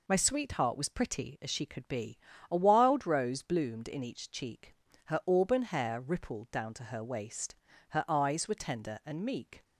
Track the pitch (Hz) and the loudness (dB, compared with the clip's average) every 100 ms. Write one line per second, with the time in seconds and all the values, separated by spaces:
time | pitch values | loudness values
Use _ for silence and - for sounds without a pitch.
0 | - 190 - 277 285 - 127 131 143 - | 2 2 4 0 -4 0 0 0 -6 -2
1 | - - 120 143 139 - 151 - - 131 | -2 -2 -6 -10 -8 -4 -4 -8 -6 -4
2 | 110 - - - - 175 196 214 254 277 | -4 -12 -20 -20 -4 4 6 8 8 4
3 | 190 147 123 131 - 175 135 113 117 143 | 2 2 2 -2 0 0 0 -4 -8 -8
4 | 120 - - - 123 113 - _ _ _ | -8 -10 -12 -8 -8 -10 -20 _ _ _
5 | - 156 - 180 185 262 233 160 117 117 | -4 -2 4 4 4 2 2 0 0 -2
6 | 127 175 - 110 104 131 113 110 113 120 | -2 -4 -4 -10 -6 -6 -6 -8 -8 -8
7 | 113 120 110 - - - _ - _ 156 | -4 -6 -6 -8 -10 -12 _ -20 _ -2
8 | 147 147 139 160 - 208 - 120 107 107 | 2 2 2 0 -2 -4 -4 -6 -6 -10
9 | - 151 226 202 - - _ | -8 -6 -4 -6 -8 -20 _